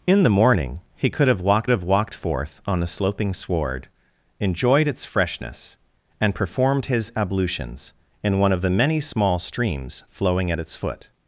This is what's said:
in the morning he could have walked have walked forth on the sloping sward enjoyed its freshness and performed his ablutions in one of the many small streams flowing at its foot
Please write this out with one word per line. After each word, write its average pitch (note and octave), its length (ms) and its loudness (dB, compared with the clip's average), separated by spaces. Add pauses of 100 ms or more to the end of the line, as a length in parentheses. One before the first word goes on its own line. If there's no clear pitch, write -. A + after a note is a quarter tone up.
in G3 160 4
the B2 80 6
morning F#2+ 500 4 (140)
he - 160 -2
could C#3+ 160 2
have G#2+ 140 2
walked G2+ 300 2
have G2 140 2
walked G2 300 0
forth D2 520 -6
on F#2 140 0
the E2+ 80 0
sloping G2+ 440 -2
sward C#2+ 560 -4 (520)
enjoyed A#2+ 500 2
its - 160 -8
freshness - 720 -4 (420)
and G#2 160 0
performed C3 500 0
his A#2 300 -2
ablutions F2+ 800 -4 (280)
in G2 180 2
one G2 120 4
of F2+ 80 0
the F#2 100 0
many C#3 300 2
small G2+ 400 0
streams - 680 -6
flowing F2+ 420 0
at D#2+ 80 -2
its - 160 -8
foot - 320 -8 (200)